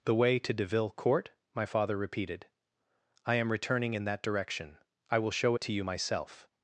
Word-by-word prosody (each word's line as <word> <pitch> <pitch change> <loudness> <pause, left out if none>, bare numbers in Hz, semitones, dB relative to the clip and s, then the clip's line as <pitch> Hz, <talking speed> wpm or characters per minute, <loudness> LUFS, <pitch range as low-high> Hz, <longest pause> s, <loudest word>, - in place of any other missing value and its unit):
"The 115 - +4
way 120 +2 +6
to - - -1
Deville 110 0 0
Court?" - - +2 0.2
my - - -1
father 105 -1 +1
repeated. 100 0 -5 0.8
"I 120 - +4
am 115 -1 +2
returning 120 +2 +1
in 105 -1 -2
that 100 0 -3
direction. 95 -7 -3 0.3
I 115 - +4
will 110 0 0
show 120 +7 +3
it 120 - +1
to 110 - -2
you 100 -1 -1
myself. 95 -1 -3
110 Hz, 190 wpm, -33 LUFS, 100-115 Hz, 0.8 s, way